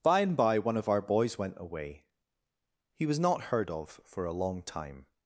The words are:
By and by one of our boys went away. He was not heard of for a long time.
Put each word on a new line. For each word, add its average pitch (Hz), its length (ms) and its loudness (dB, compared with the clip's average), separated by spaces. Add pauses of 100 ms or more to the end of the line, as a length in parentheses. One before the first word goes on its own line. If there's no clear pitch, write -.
By 180 180 6
and 190 140 0
by 113 220 4
one 113 200 0
of 110 120 -2
our 101 120 4
boys 110 360 2
went 95 200 -6
away. 78 480 -10 (920)
He 160 100 -2
was 147 140 0
not 175 240 0
heard 107 260 -2
of 80 340 -10
for - 220 -8
a 85 80 -4
long 92 300 -4
time. 69 420 -12 (200)